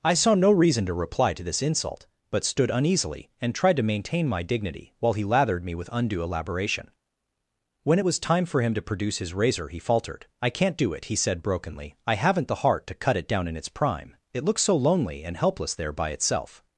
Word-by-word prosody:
I 165 Hz, +2 st, +4 dB
saw 220 Hz, +7 st, +6 dB
no 195 Hz, 0 st, +6 dB
reason 165 Hz, -, +5 dB
to 90 Hz, -, -3 dB
reply 85 Hz, -1 st, 0 dB
to 90 Hz, -, -11 dB
this 85 Hz, +6 st, -1 dB
insult, 155 Hz, +3 st, -2 dB, 0.2 s
but -, -, -1 dB
stood -, -, +2 dB
uneasily 155 Hz, +9 st, 0 dB
and 120 Hz, -2 st, -2 dB
tried 185 Hz, +2 st, +4 dB
to 130 Hz, -, +2 dB
maintain 110 Hz, +10 st, -1 dB
my 100 Hz, -9 st, -1 dB
dignity 95 Hz, -, -5 dB
while 115 Hz, 0 st, +2 dB
he 105 Hz, 0 st, -3 dB
lathered 95 Hz, -4 st, +2 dB
me 85 Hz, -2 st, -6 dB
with 85 Hz, +1 st, -9 dB
undue 115 Hz, -7 st, -2 dB
elaboration. 85 Hz, +3 st, -3 dB, 0.9 s
When 160 Hz, +6 st, +4 dB
it 200 Hz, -, +1 dB
was 175 Hz, -4 st, +3 dB
time 175 Hz, +2 st, +2 dB
for 145 Hz, -5 st, 0 dB
him 115 Hz, -1 st, +1 dB
to 105 Hz, -, -2 dB
produce 105 Hz, -2 st, -3 dB
his 90 Hz, -2 st, -7 dB
razor 100 Hz, -2 st, +1 dB
he 85 Hz, -2 st, -11 dB
faltered. 115 Hz, +2 st, -1 dB
"I 125 Hz, 0 st, +1 dB
can't 190 Hz, +1 st, 0 dB
do -, -, +1 dB
it," -, -, -9 dB
he 110 Hz, -, -4 dB
said 95 Hz, -6 st, +1 dB
brokenly, 75 Hz, -1 st, -6 dB
"I -, -, +3 dB
haven't -, -, +2 dB
the -, -, -4 dB
heart -, -, +2 dB
to -, -, -9 dB
cut -, -, +1 dB
it -, -, -5 dB
down 90 Hz, -4 st, -1 dB
in 80 Hz, -, -7 dB
its 80 Hz, -, -7 dB
prime. -, -, -3 dB, 0.2 s
It 125 Hz, -, -5 dB
looks 220 Hz, +2 st, +3 dB
so 200 Hz, -5 st, +4 dB
lonely 130 Hz, -, +1 dB
and 85 Hz, 0 st, -8 dB
helpless -, -, 0 dB
there 75 Hz, -, -5 dB
by 80 Hz, 0 st, -3 dB
itself." -, -, -1 dB
110 Hz, 230 wpm, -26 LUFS, -, 0.9 s, saw